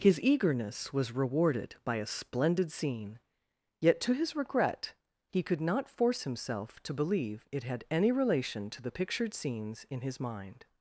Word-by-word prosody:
His 195 -2 +8
eagerness 155 - +2
was 135 -4 0
rewarded 135 0 +2
by 120 -2 0
a 105 - -3
splendid 160 - +1
scene, 115 -8 -4 0.6
yet 165 +1 +7
to 250 - +3
his 320 +5 0
regret 280 -3 0 0.4
he 185 -2 +1
could 175 -1 0
not 175 +12 0
force 245 +1 +2
himself 120 -4 -5
to 155 - -5
believe 150 - -1
it 140 -3 -3
had 125 -2 -5
any 185 +8 +5
relation 135 - +1
to 125 - -10
the 125 - -5
pictured 210 - -2
scenes 110 -6 -5
in 130 -3 -6
his 135 0 -5
mind. 115 -3 -8
140 Hz, 165 wpm, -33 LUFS, 120-185 Hz, 0.6 s, His